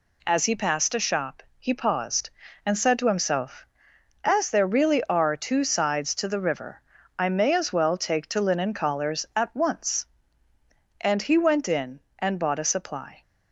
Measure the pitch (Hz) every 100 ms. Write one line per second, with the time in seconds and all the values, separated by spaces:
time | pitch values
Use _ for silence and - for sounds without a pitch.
0 | _ _ - 170 - 214 190 156 - 233
1 | - 160 135 - _ _ - 254 226 147
2 | 113 - - _ - - 202 202 254 247
3 | 240 185 - 143 123 - - _ _ _
4 | _ _ - 415 - 208 190 233 311 285
5 | - 175 156 151 - 269 269 - 151 147
6 | 147 - 196 202 180 143 127 - _ -
7 | _ - 185 185 233 349 - 175 156 180
8 | - 160 - 208 202 175 196 208 151 143
9 | 147 160 - 214 226 240 320 - - -
10 | - _ _ _ _ _ _ _ _ _
11 | 202 202 - 320 330 302 240 151 127 139
12 | _ _ 196 190 160 143 151 185 - 143
13 | - - _ _ _